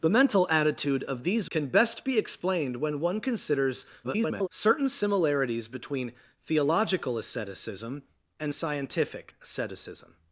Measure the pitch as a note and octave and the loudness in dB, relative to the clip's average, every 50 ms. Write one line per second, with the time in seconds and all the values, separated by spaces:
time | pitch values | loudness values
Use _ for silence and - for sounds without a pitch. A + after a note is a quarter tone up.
0 | - E3 G3+ A#3+ C#4 B3 - G3 F3+ - D#3+ D#3 D3+ D3+ C#3+ - - C#3+ C#3 C3 | 4 4 6 6 4 6 4 4 4 4 4 4 4 2 2 0 0 0 0 0
1 | C3+ - C3+ B2 B2 F3 G#3 A#3 F3 - - D#3 D3 C3 B2 G3 A#3 A3+ - - | -2 -4 -6 -2 -2 0 0 0 -2 -2 -2 -4 -4 2 2 2 4 4 0 -2
2 | - C4+ C4 A3+ E3+ - - - - F#3 F#3 F3 D3 B2+ A#2+ A#2+ C#3+ D3+ D3+ C#3+ | -2 0 0 0 0 0 -4 -2 -2 -2 0 0 -2 -2 -4 -4 -4 -4 -2 -2
3 | D3+ E3+ F#3+ A3 - C4 A#3+ - - - D3 C3+ C3+ C3+ C3 - - - - - | -2 -2 -2 -2 -2 0 0 0 2 0 2 2 2 0 -2 -4 -10 -12 -20 -10
4 | - B2+ - G#3+ A3+ D#3+ G#2+ G2+ G3 F#3 - - - G#3+ C#4 D#4 C#4 C4 - - | -8 -4 -2 0 0 0 0 -2 -4 -4 -4 0 2 2 2 4 2 0 2 0
5 | G#3 G3+ G3+ F#3+ E3+ D3 D3 C#3 C3+ B2 A#2 A#2 A2 G#2 B2 B2+ - - D3 C3 | 2 2 2 2 2 2 2 2 0 0 -2 -4 -4 -8 -10 -10 -8 -6 -4 -4
6 | B2+ A#2 - - - _ _ _ _ - D#3+ D3+ C#3+ C#3+ D#3+ F#3+ A3 E3 F#3 - | -4 -6 -8 -14 -20 _ _ _ _ 0 2 2 4 4 2 2 2 0 0 -2
7 | - C3+ A#2+ A2+ G#2 - - B2 G#2+ G2 F#2+ - - A#2 G2+ F#2+ A2+ A#2 C3+ D3 | 0 -2 -2 -2 -2 -2 -2 -4 -6 -6 -4 -4 -4 -4 -4 -6 -8 -8 -8 -10
8 | - _ _ _ _ _ _ _ D3+ D3 C#3+ - - D#3 D3 C#3+ C#3 C3 - E3+ | -12 _ _ _ _ _ _ _ 0 2 2 2 2 0 -2 -4 -4 -2 -2 -2
9 | D3 - - F#2+ - - _ _ - - - - - G2 G2 - - - F2 - | -2 -2 -4 -14 -14 -16 _ _ -8 -6 -4 -4 -4 -4 -6 -6 -6 -6 -8 -12
10 | - - - _ _ _ | -14 -14 -20 _ _ _